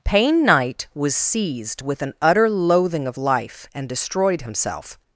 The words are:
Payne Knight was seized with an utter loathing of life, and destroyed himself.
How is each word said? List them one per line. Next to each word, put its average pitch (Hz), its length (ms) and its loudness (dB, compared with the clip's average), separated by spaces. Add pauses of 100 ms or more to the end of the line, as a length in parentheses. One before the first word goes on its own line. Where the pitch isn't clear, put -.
Payne 285 400 2
Knight 139 520 2
was 143 200 -2
seized 135 680 -4
with 139 200 -6
an 135 200 -6
utter 202 280 4
loathing 175 560 2
of 127 140 -6
life, 131 560 -2
and 135 160 -8
destroyed 180 540 -2
himself. 104 560 -8 (160)